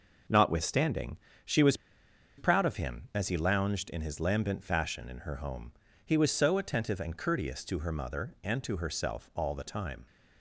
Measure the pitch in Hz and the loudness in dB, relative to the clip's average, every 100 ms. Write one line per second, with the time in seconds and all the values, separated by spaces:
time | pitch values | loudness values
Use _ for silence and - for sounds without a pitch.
0 | _ - - 107 104 82 - 123 156 80 | _ -20 4 6 6 4 2 2 2 0
1 | 60 - - - - - 143 135 _ _ | -6 -10 -16 -20 0 6 6 4 _ _
2 | _ _ _ - - 180 180 - 71 58 | _ _ _ -4 2 2 2 0 -4 -4
3 | - 104 95 85 85 101 101 101 - 85 | -4 -4 0 2 4 4 2 -2 -4 -6
4 | 78 73 82 107 104 95 - 85 78 - | -6 -2 0 0 0 -4 0 0 0 -6
5 | 58 62 - 69 71 64 58 - _ _ | -10 -10 -8 -6 -6 -8 -12 -18 _ _
6 | - 156 151 - 151 190 196 127 110 95 | -2 2 2 4 2 2 0 -4 -2 -4
7 | 80 85 - 165 71 64 - 85 80 78 | -4 -4 -2 -2 -2 -6 -6 -4 -2 -4
8 | 64 71 120 - 98 123 - 95 80 - | -4 -6 -6 -8 -4 -4 -4 -4 -4 -4
9 | 64 55 - - 76 71 - 107 90 64 | -4 -6 -8 -4 -4 -4 -6 -6 -6 -8
10 | - _ _ _ | -16 _ _ _